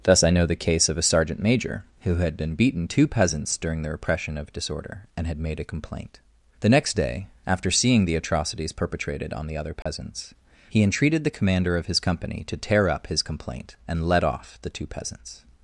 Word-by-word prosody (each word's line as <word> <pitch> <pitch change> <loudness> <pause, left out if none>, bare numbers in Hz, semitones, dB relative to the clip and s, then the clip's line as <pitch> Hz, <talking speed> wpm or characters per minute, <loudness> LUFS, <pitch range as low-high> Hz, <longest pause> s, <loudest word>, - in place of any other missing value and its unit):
Thus 95 -1 +8
I 85 - +6
know 85 -1 +5
the 85 0 0
case 80 -1 +4
of 80 - -3
a 85 - -2
sergeant 80 -2 +3
major 110 -1 +1 0.2
who 90 - 0
had 85 -3 -1
been 80 +1 -5
beaten 115 -7 +2
two 145 - +4
peasants 80 - +1
during 80 -1 -4
the 75 - -5
repression 80 0 -3
of 75 0 -11
disorder 105 0 -8
and 85 -1 -5
had 80 -2 -6
made 80 0 -5
a 75 - -6
complaint. - - -11 0.4
The - - +4
next - - +5
day, 95 +1 -2 0.2
after 95 0 -1
seeing 120 +1 +6
the 80 -2 0
atrocities 80 0 -2
perpetrated - - -5
on 80 +1 -8
the 80 0 -7
other 75 +2 -7
peasants, - - -9 0.4
he 110 -2 +4
entreated 145 +10 +3
the 150 - +1
commander 90 -5 +1
of 85 - -3
his 90 -1 +3
company 90 -4 -4
to - - -6
tear 105 -3 +3
up - - -3
his - - +2
complaint 75 -2 -11
and 85 -1 -3
let 90 -1 +4
off 80 - -3
the - - -7
two - - -9
peasants. 60 +1 -11
85 Hz, 210 wpm, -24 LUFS, 80-95 Hz, 0.4 s, Thus